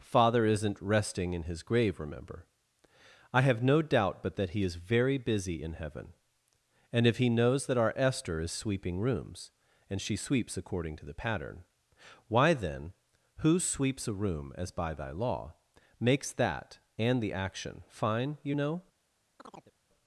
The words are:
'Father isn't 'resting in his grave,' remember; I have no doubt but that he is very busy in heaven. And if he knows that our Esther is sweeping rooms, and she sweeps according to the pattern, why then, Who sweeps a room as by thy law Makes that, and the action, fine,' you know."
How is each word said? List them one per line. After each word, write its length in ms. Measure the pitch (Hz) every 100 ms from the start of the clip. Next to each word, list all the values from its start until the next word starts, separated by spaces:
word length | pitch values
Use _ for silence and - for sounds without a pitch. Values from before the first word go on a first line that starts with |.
'Father 440 | - 131 117 120
isn't 360 | 110 107 107 95
'resting 520 | 98 107 98 - 90
in 100 | 87
his 200 | 80 82
grave,' 360 | - 113 110 82
remember; 480 | 76 62 - 87 - _ _ _ _ _ - - _
I 100 | 123
have 200 | 135 113
no 220 | 127 151
doubt 400 | 151 123 95 -
but 120 | 98
that 140 | - 95
he 140 | 104
is 100 | 92
very 460 | 85 87 117 131 139
busy 420 | 123 107 92 80
in 120 | 78
heaven. 420 | 80 78 65 - - _ _ _ _ _ _ _
And 160 | 120 117
if 120 | 110
he 120 | 123
knows 360 | 117 120 139 -
that 120 | 120
our 140 | 110
Esther 460 | - 131 127 - 80
is 100 | 82
sweeping 480 | - 110 98 92 90
rooms, 540 | 120 101 52 90 - _ _ _ _
and 100 | 98
she 160 | - 104
sweeps 400 | - 135 98 -
according 400 | - 92 80 78
to 100 | 71
the 80 |
pattern, 520 | - 117 101 62 65 - _ _ _ - - _
why 260 | 110 156
then, 400 | 147 90 67 78 - _ _ _ -
Who 200 | 156 180
sweeps 480 | - - 135 135 -
a 60 |
room 400 | 98 104 78 69 64
as 160 | 90
by 220 | - 82
thy 160 | 78 67
law 460 | 82 123 73 64 - _ _ _ _
Makes 320 | 117 139 -
that, 460 | - 113 69 - - _ -
and 240 | 113 127
the 120 | 107
action, 500 | 92 95 - - - -
fine,' 520 | - 117 110 135 151
you 140 | 143
know." 280 | 139 143 175 _ _ _ _ _ _ - 170 _ _ _ _